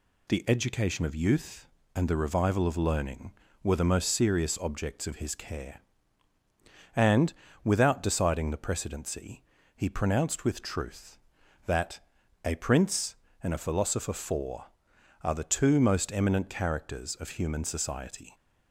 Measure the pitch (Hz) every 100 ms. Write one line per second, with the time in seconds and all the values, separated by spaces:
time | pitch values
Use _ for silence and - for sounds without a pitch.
0 | _ _ - 104 - 123 120 - 101 -
1 | 80 78 87 151 - - - _ _ -
2 | 85 80 76 90 92 95 87 82 80 78
3 | 67 65 - _ _ _ 98 87 87 92
4 | - - 113 92 80 - 87 73 76 -
5 | - 73 73 - - 78 67 - _ _
6 | _ _ _ _ _ _ _ - - -
7 | 110 107 165 - - - 110 104 135 -
8 | 104 - 90 80 78 76 - 85 76 73
9 | - - 90 - _ _ _ _ 92 -
10 | 101 107 160 - 123 - - - 62 -
11 | - - _ _ _ _ - 85 - -
12 | _ _ _ _ - 82 - 135 190 -
13 | - - _ _ 95 78 - 82 101 -
14 | - 92 - 80 65 60 - _ _ _
15 | _ _ - 80 - - 139 147 120 95
16 | - 101 98 98 95 - 87 76 - 64
17 | 64 - - - 82 76 80 78 - 67
18 | 62 - - _ _ _ _